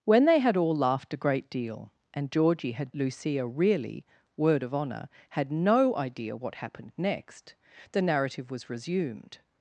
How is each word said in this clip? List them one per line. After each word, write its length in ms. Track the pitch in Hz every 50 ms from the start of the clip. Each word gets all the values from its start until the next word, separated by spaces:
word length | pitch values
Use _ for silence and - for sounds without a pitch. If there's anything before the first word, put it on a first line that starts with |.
| _
When 220 | - 214 233 277
they 140 | 320 330 302
had 180 | 247 254 196
all 180 | 185 170 160 160
laughed 380 | 147 135 127 131 131 - _ 156
a 40 |
great 320 | 139 - 147 135 139 - _
deal, 420 | - 127 120 113 110 113 113 - _ _ _ _ -
and 180 | 143 143 135
Georgie 420 | - 156 160 165 170 160 - 127 113
had 180 | - 143 131 -
Lucia 520 | 143 135 131 - - - 156 143 135 123
really, 580 | 120 123 147 175 208 208 160 113 110 107 120 - _ _ _ _ _ _
word 260 | - 151 160 156 135
of 120 | 127 120 135
honour, 340 | 143 147 135 113 113 - - _ - _ _
had 220 | - 156 143 135
no 440 | 151 160 175 202 226 254 269 262 -
idea 400 | - 135 127 123 - 113 107 113
what 200 | 117 127 107 -
happened 360 | - - 113 - - 120 117 _
next, 580 | - 175 202 151 80 - - - - _ - - _ _ _ - - - _
the 100 | - 202
narrative 480 | 185 180 156 139 135 131 - - 127 123
was 200 | 135 120 - -
resumed. 680 | 123 117 117 165 175 190 175 131 107 - - - - - _ _ _ _